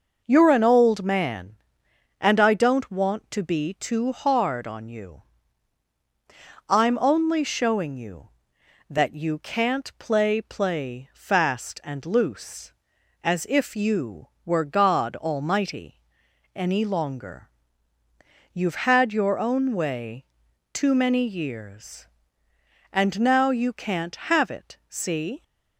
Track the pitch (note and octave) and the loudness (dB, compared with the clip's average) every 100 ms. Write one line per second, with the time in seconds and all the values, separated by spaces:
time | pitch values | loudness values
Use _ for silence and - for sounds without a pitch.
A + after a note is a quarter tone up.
0 | _ _ - C#4 E4 C4 A3+ B3 A#3 G#3 | _ _ 4 6 8 6 6 6 6 4
1 | F#3+ G3 D3 G#2 F#2 A2 _ _ _ _ | -2 -2 -2 -6 -12 -20 _ _ _ _
2 | _ _ F#3+ G#3+ G#3+ G#3+ A#3+ C4 - F#3 | _ _ 2 6 4 6 4 2 -2 -2
3 | F#3+ G3+ _ - F3 E3 D3+ - - A3+ | -2 -2 _ -8 -4 -2 -4 -8 -6 -2
4 | B3 B3 C#4+ C4 F3+ B2 A#2 A2 A2+ A#2 | -2 -2 0 0 0 -4 -8 -12 -12 -12
5 | F#2+ C#2 _ _ _ _ _ _ _ _ | -14 -16 _ _ _ _ _ _ _ _
6 | _ _ _ - - - - G#3 A#3 A#3+ | _ _ _ -20 -20 -20 0 2 4 2
7 | C4 D#4+ D#4+ D#4+ C#4+ - A#3 A3 D#3 C3 | 2 2 2 0 -2 -2 0 0 -4 -8
8 | A2+ E2+ - _ _ _ _ _ _ D3 | -12 -14 -20 _ _ _ _ _ _ 0
9 | D3 D3+ D#3 D3+ - - A#3 C4+ - _ | 0 -2 -6 -6 -6 -2 0 -2 -8 _
10 | - G#3+ G#3+ G#3+ - - G3 E3 C3 B2 | -2 0 2 -2 -6 -4 -2 -2 -6 -10
11 | C3+ _ - F#3+ D#3 B2 - - - C#3+ | -16 _ 0 2 2 0 -8 -14 -10 -8
12 | D#3+ A3+ F3 G2+ - - - _ _ _ | 0 0 0 -6 -16 -18 -20 _ _ _
13 | _ _ - F3 - C#4 - G#3+ G#3+ G#3 | _ _ -2 -2 0 0 0 -4 -2 -2
14 | A#2 E2+ - _ - E3+ D3 G3+ G3+ D#3+ | -4 -10 -20 _ -2 -2 0 2 4 4
15 | A#2 - D#3+ D3 D3+ G3+ F#3+ - E2 _ | -2 -4 -4 -4 -2 -2 -2 -10 -16 _
16 | _ _ _ _ _ - F3+ F#3+ A3 F#3 | _ _ _ _ _ -6 -2 -2 -2 -2
17 | D3 C3 F#2+ B1+ - _ _ _ _ _ | -4 -8 -12 -16 -20 _ _ _ _ _
18 | _ _ _ _ _ F3 F3+ - B3+ B3+ | _ _ _ _ _ -4 -4 -2 2 4
19 | B3+ G#3 G3 - A3+ C4 C4 G#3 D3+ B2 | 4 0 0 0 0 0 0 -2 -2 -4
20 | A#2 A#2 _ _ _ _ _ - C#4 C4 | -8 -12 _ _ _ _ _ -2 2 2
21 | B3+ B3 B3 F#3 D3 A2+ G#2 G2+ - - | 2 0 -2 -4 -6 -6 -12 -18 -20 -20
22 | _ _ _ _ _ _ _ _ _ F#3+ | _ _ _ _ _ _ _ _ _ 0
23 | G3 F#3+ A#3+ C4 C4+ B3 B3 - - F3+ | 0 2 2 4 2 0 -2 -4 -4 -4
24 | E3+ - - E4 A#3+ A2 _ - _ - | -4 -10 -2 0 0 -6 _ -20 _ -10
25 | - D#3+ D#3+ C#4+ _ _ _ | -4 -4 -4 -8 _ _ _